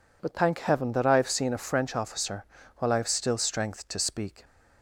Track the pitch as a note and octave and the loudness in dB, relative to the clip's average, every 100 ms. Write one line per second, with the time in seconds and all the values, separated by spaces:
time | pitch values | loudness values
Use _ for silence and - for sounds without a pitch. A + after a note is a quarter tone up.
0 | _ _ E3 - E3+ E3+ - C#3+ B2+ B2 | _ _ -8 0 0 2 2 2 2 2
1 | B2+ C3+ B2+ - C3 A#2+ - C3+ C3 B2 | 6 6 4 0 -2 -2 -2 -2 0 -4
2 | G#2+ - - G2+ - - - - B2 A#2 | -6 -6 -6 -8 -12 -20 -20 -4 2 2
3 | A2+ - C3 A#2 - - A2 G2 - F#2+ | 0 -2 0 0 -2 -2 -4 -6 -10 -4
4 | - - G2+ - - _ _ _ | -4 -4 -8 -10 -20 _ _ _